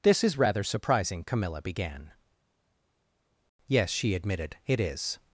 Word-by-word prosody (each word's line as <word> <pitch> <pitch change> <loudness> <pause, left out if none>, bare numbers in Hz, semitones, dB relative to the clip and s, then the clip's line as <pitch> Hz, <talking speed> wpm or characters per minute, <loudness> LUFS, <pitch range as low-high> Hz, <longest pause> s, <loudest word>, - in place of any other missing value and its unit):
"This 205 +2 +7
is, 215 -8 +4
rather 110 -6 +3
surprising," 100 -8 0
Camilla 90 -9 -3
began. 80 -4 -7 1.5
"Yes," - - +4
she 105 -4 +1
admitted, 90 -5 -4
"it 130 -3 +2
is. 110 - -2
100 Hz, 120 wpm, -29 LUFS, 85-125 Hz, 1.5 s, This